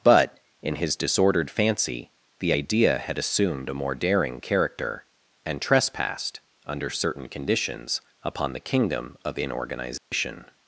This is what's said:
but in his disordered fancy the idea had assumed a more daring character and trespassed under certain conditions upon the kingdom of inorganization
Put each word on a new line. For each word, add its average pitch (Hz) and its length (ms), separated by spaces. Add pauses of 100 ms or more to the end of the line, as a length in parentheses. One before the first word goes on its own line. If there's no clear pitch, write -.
but 85 360 (220)
in 78 140
his 78 200
disordered 90 540
fancy 110 600 (280)
the 85 140
idea 76 480
had - 180
assumed 71 520
a 67 40
more 69 220
daring 78 440
character 85 680 (400)
and 76 160
trespassed - 800 (260)
under 71 240
certain 69 380
conditions 69 720 (220)
upon 71 300
the 65 60
kingdom 73 680
of 71 140
inorganization 62 1080 (200)